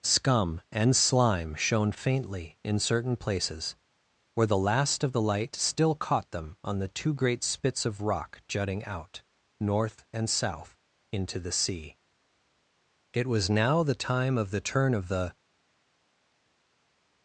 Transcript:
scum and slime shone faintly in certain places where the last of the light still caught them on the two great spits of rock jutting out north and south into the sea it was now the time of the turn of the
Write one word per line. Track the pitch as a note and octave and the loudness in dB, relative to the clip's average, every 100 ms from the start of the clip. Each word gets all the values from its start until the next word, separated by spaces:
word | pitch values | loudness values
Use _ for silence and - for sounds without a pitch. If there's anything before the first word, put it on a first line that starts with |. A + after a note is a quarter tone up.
scum | - - C#3 B2 F2+ E2 _ | 0 0 2 2 2 -4 _
and | A2 A#2+ | 2 4
slime | B2+ - B2+ A#2+ F#2 D#2+ | 4 4 4 4 2 -4
shone | D#2 - A2+ G#2 | -4 0 2 2
faintly | - C3+ C3 A2 F#2+ D#2+ _ | 0 -2 -2 -2 -8 -10 _
in | G#2 G#2 | -2 0
certain | - A#2 B2+ | 2 0 0
places | A#2+ - F#2+ - D#2+ - - _ _ _ _ _ | -2 -2 -2 -2 -6 -10 -12 _ _ _ _ _
where | - A2 | 0 4
the | G2+ | 4
last | G2 A#2 C#3+ - | 4 2 0 0
of | C#3 | 0
the | B2 | 2
light | G#2+ G2+ A#2+ | 2 0 -2
still | - - - D#3+ | -4 -4 2 2
caught | D#3 - C3 - | 2 0 -2 -2
them | F2 D#2+ E2+ | -8 -10 -10
on | - G2+ | -4 -2
the | F#2+ | -2
two | - D#3 | -2 -2
great | C#3+ B2+ B2 | 2 0 0
spits | - - C3 - | -4 -2 -2 0
of | A#2+ G#2 | -4 -2
rock | G#2 F2+ D2 - - | -2 -2 -4 -14 -8
jutting | G2+ G2 F#2+ | -4 -2 -4
out | G#2+ F#2 D#2+ - _ _ _ _ | -6 -10 -10 -18 _ _ _ _
north | G#2 G#2 A2 - _ | 2 2 0 -6 _
and | A2+ A2 | -4 -2
south | - A2+ D#2 - _ _ _ _ | 0 -2 -4 -14 _ _ _ _
into | G#2 F#2 G2 | -4 -4 -6
the | F2 | -4
sea | - - F2 D2+ _ _ _ _ _ _ _ _ _ _ _ _ | -2 -2 -4 -10 _ _ _ _ _ _ _ _ _ _ _ _
it | A#2+ B2 | -2 2
was | A2+ F#2+ | 0 2
now | G#2 A#2 D#3+ | 2 4 4
the | D3+ B2+ | 2 -2
time | - B2+ B2+ B2+ | -2 0 2 0
of | G2 | 0
the | G2+ | -4
turn | - C3+ C3+ | -2 0 2
of | A2 F#2 | 2 0
the | F#2+ F2+ - _ _ _ _ _ _ _ _ _ _ _ _ _ _ _ _ _ _ | -2 -2 -8 _ _ _ _ _ _ _ _ _ _ _ _ _ _ _ _ _ _